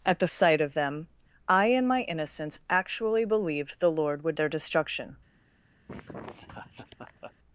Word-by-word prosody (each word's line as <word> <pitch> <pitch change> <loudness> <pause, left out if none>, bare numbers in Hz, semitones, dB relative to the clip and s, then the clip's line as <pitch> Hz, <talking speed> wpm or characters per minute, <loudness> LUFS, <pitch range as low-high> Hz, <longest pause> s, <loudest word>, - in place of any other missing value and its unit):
At 185 -2 +2
the 185 - +1
sight 160 -2 +5
of 145 -2 -1
them, 150 +2 -3 0.4
I, 190 +3 +5
in 255 +1 +3
my 255 0 +2
innocence, 155 - -5
actually 220 +5 0
believed 165 -11 -3
the 175 -1 +4
Lord 150 -2 -2
would 160 -1 -3
their 155 -1 0
destruction." 155 -1 -2
160 Hz, 125 wpm, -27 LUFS, 150-195 Hz, 0.4 s, sight